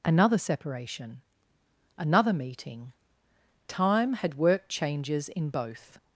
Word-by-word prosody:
Another 195 +7 +5
separation 130 -6 -6 0.8
another 190 +8 +4
meeting. 125 - -8 0.7
Time 215 +7 +2
had 180 -9 -3
worked 180 +6 +2
changes 145 -3 -3
in 160 -5 -4
both. 115 -5 -8
155 Hz, 100 wpm, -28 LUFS, 135-190 Hz, 0.8 s, Another